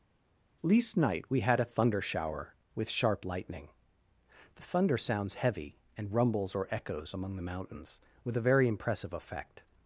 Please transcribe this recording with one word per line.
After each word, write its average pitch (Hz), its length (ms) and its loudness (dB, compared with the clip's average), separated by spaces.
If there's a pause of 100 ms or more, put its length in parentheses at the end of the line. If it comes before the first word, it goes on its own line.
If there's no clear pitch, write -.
(640)
"Least 214 340 4
night 110 320 2
we 131 100 2
had 117 220 4
a 117 100 0
thunder 110 300 2
shower, 78 520 -4 (220)
with 113 160 -4
sharp 110 320 2
lightning. 90 460 -8 (840)
The - 80 -18
thunder 180 340 2
sounds 104 380 0
heavy, 87 420 -2 (220)
and 104 160 -6
rumbles 110 400 2
or 95 160 -2
echoes 82 420 -6
among 95 240 -6
the 90 60 -6
mountains 87 580 -8 (240)
with 120 140 -2
a 113 80 0
very 131 200 6
impressive 104 460 -2
effect. - 520 -10 (200)